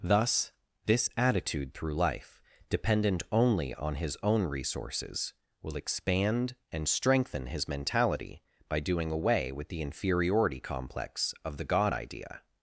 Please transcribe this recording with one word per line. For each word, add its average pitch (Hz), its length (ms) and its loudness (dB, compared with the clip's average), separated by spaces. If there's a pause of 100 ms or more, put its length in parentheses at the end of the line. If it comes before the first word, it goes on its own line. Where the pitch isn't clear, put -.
Thus 101 500 2 (360)
this 117 280 2
attitude 92 600 0
through 78 180 -4
life 78 480 0 (280)
dependent 104 520 2 (100)
only 104 440 4
on 76 200 -2
his 73 280 -2
own 107 200 4
resources - 920 -4 (280)
will 78 140 -6
expand 104 800 0 (160)
and 78 180 -2
strengthen 123 580 0
his 73 200 -4
mentality 73 760 -2 (260)
by 76 120 0
doing 80 320 0
away 80 400 0
with 69 160 -6
the 82 140 -6
inferiority 87 760 2
complex - 760 -6 (120)
of 73 120 -4
the 78 80 -4
God 98 280 2
idea. 58 520 -8 (200)